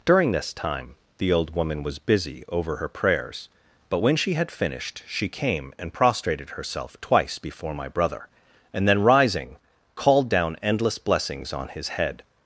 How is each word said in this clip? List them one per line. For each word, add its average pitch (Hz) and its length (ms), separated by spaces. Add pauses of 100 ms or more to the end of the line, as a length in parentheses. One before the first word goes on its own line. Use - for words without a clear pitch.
During 175 280
this 78 220
time 69 420 (240)
the 92 120
old 82 240
woman 78 280
was 71 160
busy 78 500
over 80 280
her 78 120
prayers, 76 600 (400)
but 90 100
when 123 160
she 180 180
had 160 160
finished - 560
she - 240
came 87 480
and 90 160
prostrated 85 580
herself - 500
twice 87 360
before 78 360
my 71 140
brother, 85 400 (460)
and 101 140
then 101 140
rising 110 560 (380)
called 139 340
down 85 340
endless 107 340
blessings 76 560
on 69 140
his - 220
head. 67 340 (220)